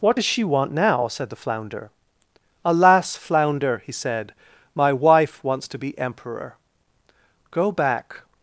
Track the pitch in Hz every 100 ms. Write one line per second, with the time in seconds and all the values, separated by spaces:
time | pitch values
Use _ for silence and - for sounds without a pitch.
0 | 214 240 - - 208 139 135 147 214 131
1 | 117 - 113 - - 110 104 107 107 _
2 | _ _ _ _ _ _ 170 170 185 185
3 | - - - 160 151 143 139 120 - -
4 | 131 113 104 _ _ _ _ - 143 131
5 | 156 160 151 - 135 131 - 127 135 -
6 | 127 123 123 113 135 - _ _ _ _
7 | _ _ _ _ _ 165 196 180 139 120
8 | - - _ _